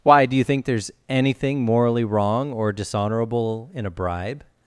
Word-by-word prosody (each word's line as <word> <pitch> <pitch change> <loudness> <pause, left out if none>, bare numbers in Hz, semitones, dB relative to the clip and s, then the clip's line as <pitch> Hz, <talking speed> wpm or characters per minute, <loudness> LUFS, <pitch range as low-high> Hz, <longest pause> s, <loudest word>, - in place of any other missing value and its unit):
"Why, 145 -2 +9
do 130 +1 -3
you 130 - +5
think 135 -1 0
there's 115 -7 -2 0.2
anything 135 +1 +1
morally 120 0 +3
wrong 110 +6 0
or 110 -2 -1
dishonorable 110 - -3
in 120 -7 -6
a - - -5
bribe?" 90 +10 -6
115 Hz, 165 wpm, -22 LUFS, 105-130 Hz, 0.2 s, Why